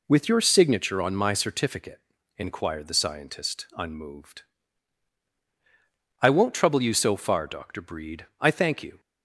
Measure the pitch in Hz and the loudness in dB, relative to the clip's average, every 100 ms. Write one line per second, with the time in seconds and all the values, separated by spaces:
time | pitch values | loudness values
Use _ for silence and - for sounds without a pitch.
0 | - 143 - 233 - - 165 104 - 98 | 4 4 4 2 4 6 6 4 0 -2
1 | 90 95 101 101 110 - 139 - - - | -2 0 0 0 -4 -2 -4 -4 -12 -20
2 | _ _ _ - 92 - 95 78 76 - | _ _ _ -8 -8 -4 -4 -4 -4 -2
3 | 85 73 71 - - - - - 85 78 | -2 -6 -14 -10 -8 -8 -12 -8 -8 -8
4 | 76 73 - - _ _ _ _ _ _ | -12 -14 -18 -20 _ _ _ _ _ _
5 | _ _ _ _ _ _ _ _ _ _ | _ _ _ _ _ _ _ _ _ _
6 | _ _ 131 147 247 - 175 143 120 107 | _ _ 4 6 2 4 2 4 2 2
7 | 117 101 - 90 76 73 - - 87 82 | 0 0 0 -2 -2 -12 -12 -14 -12 -12
8 | 78 80 - _ 147 - 170 139 73 - | -10 -12 -16 _ 0 2 -2 -2 -10 -18
9 | _ _ | _ _